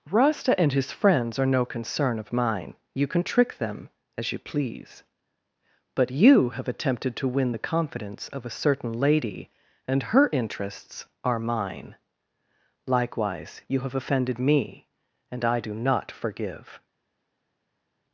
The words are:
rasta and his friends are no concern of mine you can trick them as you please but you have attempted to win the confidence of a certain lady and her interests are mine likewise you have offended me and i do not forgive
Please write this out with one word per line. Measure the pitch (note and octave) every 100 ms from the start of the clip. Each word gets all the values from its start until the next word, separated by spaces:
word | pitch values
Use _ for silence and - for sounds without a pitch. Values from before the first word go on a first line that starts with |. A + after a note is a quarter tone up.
| -
rasta | G3+ C#4+ D4+ - -
and | D3+
his | C3+ -
friends | - G3+ D3+ A#2 A#2
are |
no | C3+ C3
concern | A#2+ A#2 A2+ - C3+ A2+
of | A2
mine | A#2+ A#2+ G#2 - - _
you | C3+ C#3
can | -
trick | - - A#3+ -
them | A2 - - _ _ -
as | A#2
you | -
please | - D3 B2+ B1 - - _ _ _ _ _ _ _ _ _
but | - B2
you | C3 A3+ A#3+ B2
have | B2+ A#2+
attempted | A#2+ D3 B2 C3 -
to | C3
win | B2+ B2+
the | A#2
confidence | - E3 D#3 - G#2 G#2 -
of | C#3
a | A#2
certain | - D3+ C#3 A#2
lady | A2+ C#3 D3+ A#2+ G#2 G2 _ _ _ -
and | C3+
her | - A#3+ C#4+
interests | C#3 A2+ - G2+ - - - - _
are | B2 A#2
mine | A2+ A#2 G2 - B2+ A2+ _ _ _ _ _ _ _ _ -
likewise | B2+ A#2+ - G#2 E2+ G#2 - _
you | C3
have | B2+
offended | C3 - C#3 B2 A#2+
me | B2+ D3 G#2+ - _ _ _ _ _
and | B2
i | A#2 A#2+
do | A2
not | G#2+ B2+ A#2+ -
forgive | - A2+ G2+ G#2 D#2+ - - _ _ _ _ _ _ _ _ _ _ _ _ _